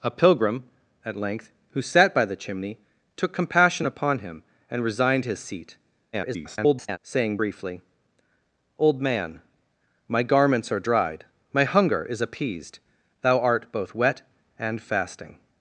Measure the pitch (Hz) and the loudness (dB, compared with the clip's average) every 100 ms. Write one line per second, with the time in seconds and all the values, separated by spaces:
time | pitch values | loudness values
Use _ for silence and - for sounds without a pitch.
0 | 123 - 180 160 107 123 127 _ _ _ | -6 4 6 6 2 -2 -10 _ _ _
1 | 113 110 101 110 - _ _ 139 - 175 | -10 -6 -6 -6 -12 _ _ -8 2 6
2 | 190 - 104 95 - 95 98 110 _ _ | 6 4 0 -4 -8 -8 -8 -10 _ _
3 | _ - 185 - 170 175 180 - 151 - | _ -6 -4 -4 0 4 4 2 -6 -2
4 | 147 131 98 80 _ _ _ 120 113 104 | -2 -2 -6 -16 _ _ _ -4 -4 0
5 | 127 135 123 98 - 92 82 - _ _ | 2 2 -2 -8 -8 -12 -14 -20 _ _
6 | _ 107 90 101 76 - 143 131 - 92 | _ -6 -6 -8 -8 0 0 0 -4 -10
7 | - 135 113 104 107 - 92 90 _ _ | -4 -2 -2 -2 -4 -4 -10 -10 _ _
8 | _ _ _ _ _ _ _ - 156 135 | _ _ _ _ _ _ _ 2 2 2
9 | 135 117 85 78 _ _ _ _ _ _ | -2 -2 -4 -10 _ _ _ _ _ _
10 | _ 117 123 139 143 123 110 104 110 117 | _ -2 4 4 4 2 0 -4 0 0
11 | 85 80 - _ _ 139 135 190 185 92 | 0 -6 -16 _ _ 0 2 2 2 0
12 | 82 113 113 - 139 85 69 - _ _ | -2 -4 -6 -4 -6 -6 -12 -20 _ _
13 | _ _ 127 127 123 117 - 113 92 110 | _ _ 2 2 2 0 -2 -6 -6 0
14 | 123 127 _ _ _ - 113 110 - 101 | 0 0 _ _ _ -8 -6 -6 -2 -2
15 | 87 - 78 80 _ _ | -2 -10 -18 -18 _ _